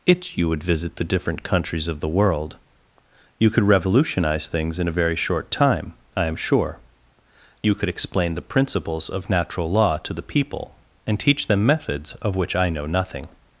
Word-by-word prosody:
"It 180 0 +3
you 85 -1 +1
would 80 -2 -2
visit 85 -1 -1
the - - -3
different - - -2
countries 80 -1 -1
of 80 -3 -4
the 80 - -3
world 80 -4 +1 0.8
you 110 -1 +5
could 110 -1 +3
revolutionize 95 - +3
things 80 +1 -3
in 85 - 0
a 85 +1 -2
very 85 -1 +2
short - - -2
time, - - +2 0.2
I - - +2
am 80 0 -3
sure. - - 0 0.8
You 105 -1 +3
could 100 -2 -2
explain 90 0 -1
the 90 - -9
principles 80 - 0
of 95 0 -6
Natural 85 -2 0
Law 105 -6 +3
to - - -7
the - - -8
people, 145 -1 -3 0.3
and 105 -1 -1
teach 145 -1 +4
them 105 0 +2
methods 130 - 0
of 105 -3 -3
which 95 -2 -1
I 90 0 +3
know 75 -4 -4
nothing. 90 -5 -3
90 Hz, 185 wpm, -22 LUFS, 80-105 Hz, 0.8 s, you